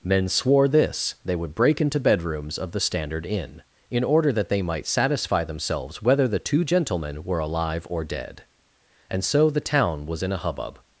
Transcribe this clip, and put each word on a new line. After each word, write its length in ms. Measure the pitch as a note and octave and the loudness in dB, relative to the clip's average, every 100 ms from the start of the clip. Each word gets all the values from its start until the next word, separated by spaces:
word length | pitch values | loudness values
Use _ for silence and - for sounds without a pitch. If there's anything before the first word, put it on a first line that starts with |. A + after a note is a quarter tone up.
Men 240 | F2+ F#2+ F#2 | 2 2 2
swore 400 | - B2+ C#3 C#3 | 0 4 4 6
this 480 | D3+ F#2 - - - | 4 4 -2 -8 -6
they 120 | - | -4
would 200 | F2 E2 | -2 -2
break 240 | D2+ B2 D3+ | 2 2 4
into 200 | D3+ D3 | 0 2
bedrooms 580 | B2 G2+ E2+ D#2 D2 - | 2 2 0 -4 -6 -6
of 140 | F2+ | -6
the 80 | G2+ | -4
Standard 460 | - F2 D2+ D#2+ | -2 -2 -2 -4
Inn, 380 | E2 G2+ C#2 C#2 _ _ _ | -2 -4 -4 -12 _ _ _
in 140 | A#2+ | -2
order 280 | A#2+ D#3 D3+ | 2 2 4
that 180 | A2 G2 | 0 0
they 120 | G2+ | 0
might 260 | F2 D#2+ - | 0 -2 -2
satisfy 560 | - C3+ D3 - F#2 | 0 0 0 0 -2
themselves 580 | D#2+ D#2 - D#2 C2+ - | -2 -6 -4 -4 -4 -2
whether 260 | A2 C#3 C3 | 2 4 2
the 120 | G2+ | 0
two 240 | - D3 | 0 0
gentlemen 600 | D#3+ F3+ D#3+ F2 D2+ D2 | 2 0 2 -2 -2 -6
were 160 | F2 E2+ | -2 -2
alive 480 | D#2 E2 E2 E2 - | 0 0 0 -2 -2
or 140 | E2+ | -4
dead. 400 | D#2 D2+ A#1+ - - _ _ _ _ _ _ | -2 -6 -6 -12 -20 _ _ _ _ _ _
And 140 | G2+ | -4
so 260 | - C#3+ D#3 | 0 2 4
the 120 | D3 | 2
town 440 | - C#3+ G2 D2+ | 0 2 2 -2
was 180 | D2+ D#2+ | -6 -4
in 80 | F#2 | -2
a 60 | F#2 | -2
hubbub. 420 | F2 C2+ A1+ - _ _ | -4 -4 -8 -10 _ _